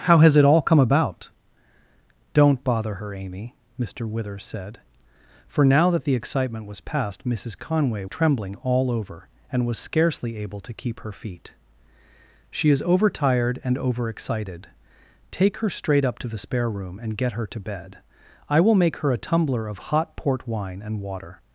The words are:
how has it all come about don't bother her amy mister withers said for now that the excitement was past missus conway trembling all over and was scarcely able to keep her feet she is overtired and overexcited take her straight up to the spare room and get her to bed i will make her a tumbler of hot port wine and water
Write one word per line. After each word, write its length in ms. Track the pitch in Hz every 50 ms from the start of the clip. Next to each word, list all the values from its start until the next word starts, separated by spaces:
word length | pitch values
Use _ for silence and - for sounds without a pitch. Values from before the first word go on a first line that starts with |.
| -
how 120 | - 170
has 180 | 156 160 160 139
it 80 | 147 139
all 200 | 139 151 165 -
come 160 | - 165 151
about 500 | 131 113 135 156 151 101 87 _ - - _ _ _ _ _ _ _ _ _ _ _ _ _ _ _ _ _ _ _ _ _
don't 300 | 147 147 143 139 131 _
bother 320 | 127 120 113 104 107 101
her 180 | 92 107 104 98
amy 420 | 95 98 95 90 95 107 120 _ _ _ _ _
mister 300 | - 120 - - - 117
withers 360 | 110 107 113 107 104 101 98 -
said 360 | - - 104 92 101 113 - _ _ _ _ _ _ _ _ _ _ _ - _
for 160 | - - - 143
now 280 | 135 135 147 170 180
that 140 | 175 160 -
the 100 | 147 131
excitement 500 | 120 - - - 139 131 127 113 113 107
was 160 | 101 104 -
past 420 | _ - - 147 117 101 101 - -
missus 320 | 123 123 - - 117 -
conway 500 | _ - - 160 160 147 127 113 104 95
trembling 500 | 95 - - 160 156 143 117 101 95 98
all 340 | - - 127 127 127 131 127
over 360 | 120 113 104 - 85 85 - _ _ _ _ _
and 140 | - 123 120
was 140 | 120 117 -
scarcely 580 | - - - 156 165 170 - - - 117 117
able 240 | 107 104 98 104 101
to 140 | - - 110
keep 260 | - - 120 113 -
her 120 | - 110
feet 400 | 101 - - 104 90 87 _ - _ _ _ _ _ _ _ _ _ _ _ _ _ _ _ _ _ _ _ _
she 180 | - - - 151
is 140 | 143 135
overtired 760 | - 180 180 185 214 202 185 - 151 135 127 123 120 120 127 - -
and 140 | 127 123 -
overexcited 880 | - 127 117 120 120 113 107 - - - 120 110 107 95 90 85 95 - _ _ _ _ _ _ _ _ _ _ _ _
take 260 | - - 185 202 -
her 140 | - 226 208
straight 340 | - - - - 147 143 135
up 140 | 127 117 -
to 100 | - 120
the 80 | 110
spare 320 | 104 - _ 131 123 120 117
room 300 | 107 98 95 90 90 104
and 180 | 120 110 107
get 160 | - 127 123
her 140 | 101 113 113
to 140 | - - 117
bed 360 | 95 110 101 87 85 85 - - _ _ _ _ _ - _ _ _ -
i 100 | 147 160
will 140 | 180 220 220
make 220 | 190 175 170 -
her 160 | - - 143
a 120 | 123 113 -
tumbler 420 | - 165 170 165 139 127 113 110
of 220 | 107 104 - - -
hot 260 | 151 156 165 - _
port 320 | - - 143 131 127 -
wine 360 | 120 113 107 98 92 92 95
and 180 | 110 107 110 104
water 400 | 98 98 95 92 90 85 85 - _ _